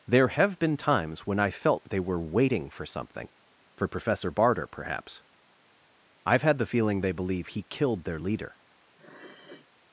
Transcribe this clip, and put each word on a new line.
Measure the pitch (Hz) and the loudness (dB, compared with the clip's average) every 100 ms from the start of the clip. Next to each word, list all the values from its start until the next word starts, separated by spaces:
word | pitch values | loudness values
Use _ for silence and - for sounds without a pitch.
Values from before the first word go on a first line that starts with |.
| - | 4
There | 123 127 | 4 4
have | - 202 185 | 4 0 2
been | 165 147 | 0 0
times | - 127 80 80 - | 2 2 0 -6 -2
when | 101 | 0
I | 101 | 0
felt | - 160 131 - | 2 0 0 -2
they | 98 | -4
were | 90 87 | 0 -2
waiting | 80 92 135 120 71 | 0 2 2 0 -4
for | - 78 | -10 -8
something, | - 60 - 58 _ _ _ _ - | -8 -8 -12 -14 _ _ _ _ -4
for | 95 | -4
Professor | 92 - 101 90 | -2 -2 -2 -2
Barter, | 90 117 98 | 2 2 2
perhaps. | 69 - - 73 - - _ _ _ _ _ _ _ _ _ _ | -4 -10 -8 -8 -10 -20 _ _ _ _ _ _ _ _ _ _
I've | 87 123 | 2 2
had | 151 143 | 4 2
the | |
feeling | 110 120 107 98 | 0 2 2 2
they | 92 | 0
believe | 87 92 92 85 | -2 -2 -2 -4
he | 107 | -10
killed | - - 143 104 | -10 -2 0 0
their | 85 80 | -4 -4
leader." | 87 110 - - _ _ _ _ - - - - - 180 _ _ _ | -4 -4 -6 -14 _ _ _ _ -20 -20 -20 -20 -20 -20 _ _ _